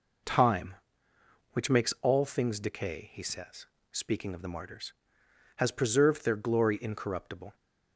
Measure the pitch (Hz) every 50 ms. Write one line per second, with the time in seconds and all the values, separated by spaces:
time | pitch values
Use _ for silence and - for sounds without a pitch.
0 | _ _ _ _ _ - - - 127 120 104 90 82 92 - - _ _ _ _
1 | _ _ _ _ _ _ _ _ _ _ _ 123 - - 135 120 113 - - _
2 | - 127 131 139 143 139 - - 123 120 107 104 104 104 - - - 90 80 78
3 | 98 - - - 90 - - 92 90 - - - - _ _ _ _ _ - -
4 | - - 110 - - 101 92 85 90 90 87 82 87 - 73 - - - _ _
5 | _ _ _ _ _ _ _ _ _ _ _ - 127 123 - - 135 113 113 139
6 | 143 151 151 - - 120 110 104 107 120 117 117 113 110 104 101 123 110 107 -
7 | - 107 92 87 - _ - 90 92 95 _ _ _ _ _ _ _ _ _